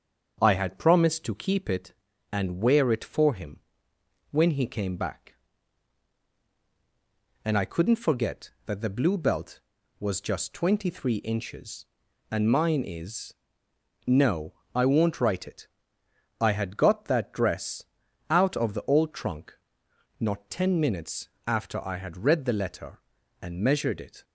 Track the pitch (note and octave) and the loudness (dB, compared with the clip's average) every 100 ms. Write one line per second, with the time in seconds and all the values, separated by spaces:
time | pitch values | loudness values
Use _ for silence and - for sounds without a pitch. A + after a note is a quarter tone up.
0 | _ _ _ _ A2 F#2+ F#2+ - D#3+ F3 | _ _ _ _ 4 4 -2 2 4 6
1 | E3 - - G2+ - G3 - F#2 - _ | 4 0 -6 -4 -2 -2 -2 -4 -6 _
2 | _ _ _ G2+ F#2+ F2+ A#2 D3 C3 A2+ | _ _ _ -4 -2 0 4 4 4 0
3 | - - D3+ G2 D#2 D2 _ _ _ _ | -2 2 2 2 -12 -14 _ _ _ _
4 | _ _ _ C#3+ E3+ C#3 B2+ - F#2+ F2+ | _ _ _ 2 2 2 -2 -2 -4 -4
5 | E2+ - - _ _ _ _ _ _ _ | -6 -8 -20 _ _ _ _ _ _ _
6 | _ _ _ _ _ _ _ _ _ _ | _ _ _ _ _ _ _ _ _ _
7 | _ _ _ _ G#2+ G#2+ F#2+ - F3 A3+ | _ _ _ _ -2 0 0 0 2 2
8 | - B2+ G#2+ - - _ - G2+ G#2+ G2+ | 2 0 -2 -4 -16 _ -8 -4 -4 0
9 | D3+ G3 C#3+ D#2+ D#2+ - _ _ _ _ | 0 0 0 -2 -6 -18 _ _ _ _
10 | G2+ F#2+ - F#2+ - - F3 G#3 F3+ - | -4 -4 -4 -4 -6 -4 0 0 -2 -4
11 | C3 A2 - A2+ - - A2 - - _ | -2 -2 -2 -4 -6 -14 -16 -18 -20 _
12 | _ _ _ G#2+ G#2+ C3+ E3 D3+ F#2+ E2+ | _ _ _ 0 2 2 2 0 -2 -8
13 | E2+ - - _ _ _ _ _ _ _ | -10 -12 -14 _ _ _ _ _ _ _
14 | - C3 C3+ E2 D#2 _ _ B2 C3 C#3+ | 2 4 4 0 -6 _ _ 0 4 4
15 | E3+ - A#2 F#2 - - - _ _ _ | 2 2 0 0 -8 -18 -20 _ _ _
16 | _ _ _ _ A2 G2+ G2 G2 D#3+ A3 | _ _ _ _ 0 0 -4 2 2 2
17 | - A2+ G#2+ - A2+ E2 - - - _ | -2 -2 -2 -2 0 0 -8 -12 -16 _
18 | _ _ _ E3 F#3+ - A2+ G#2 - D3 | _ _ _ 2 2 0 -2 -2 2 2
19 | D#3+ - G2+ D#2 - _ _ _ _ _ | 2 -4 -6 -6 -12 _ _ _ _ _
20 | _ _ A2 G2+ _ - F#3 F3 D3 F#2 | _ _ -2 -2 _ -2 0 2 0 -2
21 | D#2+ - - _ - A2 - G2 F#2+ F#2 | -6 -12 -14 _ -4 -4 -2 -8 -6 -8
22 | F#2 E2+ A#2 D#3+ B2+ G#2+ F#2 - D2 G2 | -8 -2 0 2 0 -2 -4 -8 -16 -16
23 | _ _ _ _ F2+ F2 A2+ C#3+ C3+ E2 | _ _ _ _ -10 -2 0 0 -2 -6
24 | C2+ - _ | -10 -18 _